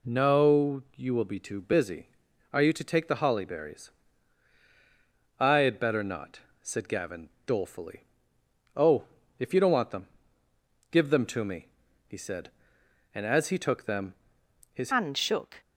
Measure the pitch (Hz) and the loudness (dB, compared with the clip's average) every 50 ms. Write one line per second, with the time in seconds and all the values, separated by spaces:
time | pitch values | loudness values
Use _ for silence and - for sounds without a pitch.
0 | _ 123 117 127 135 143 143 143 147 147 147 147 143 143 139 135 127 _ _ - | _ -4 -2 2 2 4 4 6 6 6 6 6 4 0 -4 -8 -12 _ _ -8
1 | 127 127 123 117 107 92 104 90 - - 101 101 92 - - 170 127 98 85 76 | -4 -2 -2 -2 -2 -2 -6 -10 -8 -10 -10 -10 -2 2 2 2 2 0 -6 -12
2 | - _ _ _ _ _ _ _ _ _ - 143 147 156 156 - - - - 165 | -14 _ _ _ _ _ _ _ _ _ 0 2 2 2 0 -2 -6 -2 -2 -2
3 | 160 - 147 - 160 139 120 104 92 80 90 78 76 76 76 - - - _ _ | 0 -2 -4 -2 0 0 0 -2 -4 -6 -10 -10 -10 -12 -14 -18 -20 -20 _ _
4 | _ _ _ _ _ _ _ _ _ _ _ _ _ _ _ _ _ _ _ _ | _ _ _ _ _ _ _ _ _ _ _ _ _ _ _ _ _ _ _ _
5 | _ _ _ _ _ _ _ _ 135 135 147 147 139 131 107 - 120 117 110 107 | _ _ _ _ _ _ _ _ 2 4 4 4 4 2 0 0 -2 -2 -2 -2
6 | 104 98 92 76 71 - - - _ _ _ _ _ - - 120 - - 113 98 | -4 -4 -6 -8 -10 -14 -20 -20 _ _ _ _ _ -6 -6 -6 -4 -4 -6 -6
7 | 90 80 87 85 82 - _ _ _ - 127 104 90 - - - 85 82 - - | -6 -8 -12 -14 -16 -18 _ _ _ -2 -2 -2 -2 -6 -10 -14 -14 -14 -16 -18
8 | _ _ _ _ _ _ _ _ _ _ _ _ _ _ _ - 147 165 147 113 | _ _ _ _ _ _ _ _ _ _ _ _ _ _ _ 4 6 6 6 4
9 | - _ _ _ _ _ _ _ 127 - - 185 190 185 165 127 113 - - 95 | 2 _ _ _ _ _ _ _ -6 0 2 2 4 4 4 2 0 -2 -8 -12
10 | 85 _ _ _ _ _ _ _ _ _ _ _ _ _ _ _ _ _ - 165 | -12 _ _ _ _ _ _ _ _ _ _ _ _ _ _ _ _ _ 2 2
11 | 160 139 151 135 117 - - 123 107 101 92 80 - _ _ _ _ _ _ _ | 4 4 2 2 2 0 -4 -6 -4 -4 -8 -10 -14 _ _ _ _ _ _ _
12 | _ _ - 95 - - 98 87 82 - _ _ _ _ _ _ _ _ _ _ | _ _ -14 -14 -10 -8 -10 -10 -10 -14 _ _ _ _ _ _ _ _ _ _
13 | _ _ _ 104 101 107 127 156 156 - 190 180 - 151 123 - - - 104 101 | _ _ _ -8 -4 0 0 0 2 0 -4 -2 -2 -2 -4 -2 -4 -4 -4 -4
14 | 98 95 - _ _ _ _ _ _ _ _ _ _ _ _ - 127 - 269 247 | -6 -8 -12 _ _ _ _ _ _ _ _ _ _ _ _ -10 -4 0 0 0
15 | 196 147 139 - - - 120 - - _ - - _ _ _ | 0 -2 -4 -4 -2 -2 -2 -4 -4 _ -20 -20 _ _ _